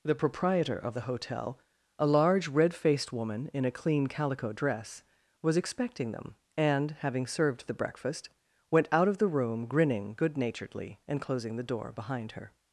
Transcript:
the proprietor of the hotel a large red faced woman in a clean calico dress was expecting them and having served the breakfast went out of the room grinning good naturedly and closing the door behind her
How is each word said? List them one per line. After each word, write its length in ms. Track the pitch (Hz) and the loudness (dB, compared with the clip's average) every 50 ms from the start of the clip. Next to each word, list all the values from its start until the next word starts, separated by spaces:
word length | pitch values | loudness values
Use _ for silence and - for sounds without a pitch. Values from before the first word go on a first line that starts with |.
| _ | _
the 120 | 151 151 | 0 0
proprietor 600 | 151 - 143 - - - 180 190 180 156 139 113 | 2 2 0 0 0 0 2 2 2 2 0 -2
of 180 | - - 120 | -2 -4 -4
the 80 | 113 123 | -4 -4
hotel 580 | 113 127 127 120 - - 127 120 117 117 127 _ _ _ _ _ _ _ _ - | -4 -4 -4 -4 -4 -6 -6 -6 -4 -6 -8 _ _ _ _ _ _ _ _ 0
a 80 | 151 | 2
large 400 | 147 147 147 156 175 190 196 165 | 4 6 6 6 6 4 2 0
red 260 | 156 135 151 160 175 | 0 4 4 4 4
faced 380 | 170 - - 160 143 135 - - | 2 2 4 4 4 4 0 -6
woman 400 | - 117 113 110 107 110 143 151 | -4 -4 -4 -4 -4 -6 -6 -6
in 120 | - 139 127 | -2 0 0
a 60 | 127 | 0
clean 360 | - - - 165 151 147 139 | -2 0 0 0 2 2 2
calico 460 | 131 - - 151 139 135 - - 107 | 0 -2 -2 -2 -2 -2 -4 -4 -6
dress 500 | 107 - 143 143 117 113 110 - - - _ _ _ _ _ _ _ _ | -4 -2 0 0 -2 -2 -6 -12 -16 -18 _ _ _ _ _ _ _ _
was 140 | - 160 156 | 0 2 2
expecting 560 | 175 180 - - - 247 240 _ - 131 113 | 2 0 -2 -4 -4 -6 -6 _ -6 -4 -4
them 240 | - - - - - _ _ _ _ | -4 -8 -10 -12 -16 _ _ _ _
and 360 | - 156 151 143 139 147 151 | 2 4 4 4 2 0 -2
having 340 | 156 - - 139 120 131 127 | -4 -4 -4 -2 -2 -2 -4
served 400 | - - - 160 147 123 - - | -2 0 0 0 0 0 -2 -8
the 60 | - | -8
breakfast 560 | 117 - - 110 - - - 123 160 - - - _ _ _ _ _ _ _ _ | -4 -4 -4 -4 -4 -6 -6 -6 -6 -6 -12 -16 _ _ _ _ _ _ _ _
went 160 | 160 160 156 - | 4 4 4 6
out 160 | 156 160 180 202 | 4 4 4 4
of 80 | 202 | 4
the 100 | 185 214 | 2 2
room 400 | 196 156 139 123 113 113 113 117 | 2 2 2 0 0 -2 -4 -4
grinning 460 | 117 127 151 165 147 123 104 101 101 110 | 0 2 4 4 4 2 0 -4 -8 -4
good 220 | - 160 160 147 | -2 -2 0 0
naturedly 640 | 139 127 117 110 - 98 - - - 85 98 - _ _ | 0 -2 -2 -2 -6 -12 -10 -8 -10 -10 -10 -12 _ _
and 140 | - 147 139 | -6 -4 -4
closing 360 | - - 135 127 113 113 113 | -2 -2 -4 -4 -4 -4 -6
the 60 | 117 | -6
door 280 | 123 120 127 110 117 120 | -4 -4 -4 -6 -6 -8
behind 420 | 117 - 110 113 135 120 110 110 | -10 -10 -8 -6 -6 -6 -6 -8
her 200 | - - - 104 _ _ _ _ | -10 -12 -14 -14 _ _ _ _